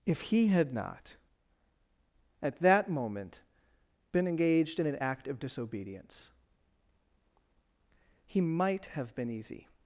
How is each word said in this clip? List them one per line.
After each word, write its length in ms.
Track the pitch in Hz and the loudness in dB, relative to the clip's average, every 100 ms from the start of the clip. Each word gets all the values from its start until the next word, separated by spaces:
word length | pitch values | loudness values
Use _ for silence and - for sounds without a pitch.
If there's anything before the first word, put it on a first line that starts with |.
If 160 | - 165 | 0 -2
he 260 | - 220 226 | 2 4 6
had 260 | 185 147 | 4 4
not, 420 | 120 95 90 - - _ _ _ _ _ _ _ _ _ _ _ _ | -2 -6 -10 -18 -20 _ _ _ _ _ _ _ _ _ _ _ _
at 180 | 139 - | -6 2
that 300 | 180 196 202 | 6 6 4
moment, 500 | 151 117 101 92 - _ _ _ _ _ _ _ | -2 -2 -6 -10 -16 _ _ _ _ _ _ _
been 160 | 180 180 | 0 0
engaged 520 | 165 165 165 160 - | 2 4 4 2 0
in 60 | |
an 120 | 156 135 | -2 0
act 280 | 131 131 135 | -4 -4 -8
of 120 | 131 | -8
disobedience, 920 | 135 - 113 110 98 95 - - - _ _ _ _ _ _ _ _ _ _ _ _ _ _ _ _ _ _ _ _ | -8 -8 -8 -8 -10 -12 -16 -18 -20 _ _ _ _ _ _ _ _ _ _ _ _ _ _ _ _ _ _ _ _
he 140 | 196 | 0
might 460 | 170 165 190 190 - | 0 2 0 -2 -6
have 280 | 156 120 | -8 -8
been 160 | - 120 | -6 -6
easy. 380 | 110 110 - - _ | -6 -10 -16 -18 _